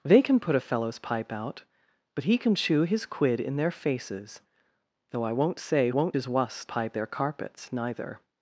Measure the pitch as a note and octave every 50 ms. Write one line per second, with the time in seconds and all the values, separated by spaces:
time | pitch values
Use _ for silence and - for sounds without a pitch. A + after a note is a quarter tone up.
0 | _ C#3 F#3 C4 C4+ - C4+ A#3+ - F3 D3 C3 - - C3 A#2 A2+ A2+ A2+ -
1 | - - A#2 A2+ A2 - A2+ G#2+ A2 C3 - - - _ _ _ _ _ _ _
2 | _ _ _ D3+ C3+ E3+ A#3 B3 - A#3+ G3+ - - - D#3+ D3 D#3+ E3 G#3 A3
3 | - - - - D3 C3 A#2+ A#2+ A#2+ C3 C#3 C#3+ D3+ F3 E3+ - - D3+ C3 A#2+
4 | - - G2 F#2+ G#2 G#2+ - - _ _ _ _ _ _ _ _ _ _ _ _
5 | _ _ - A#2+ A#2 A2 A2+ B2+ D3 E3+ F3+ - - - D#3+ C#3+ B2+ A#2+ B2 C#3
6 | D#3+ F3+ - C#3 C3 C3 B2 C3 B2+ - - - - - - A#2 A2+ A2+ - A2
7 | G#2+ - - - C#3 D3 D3+ - - - _ - - - B2+ B2 A#2 B2 A#2 -
8 | - - A2 - _ _ _ _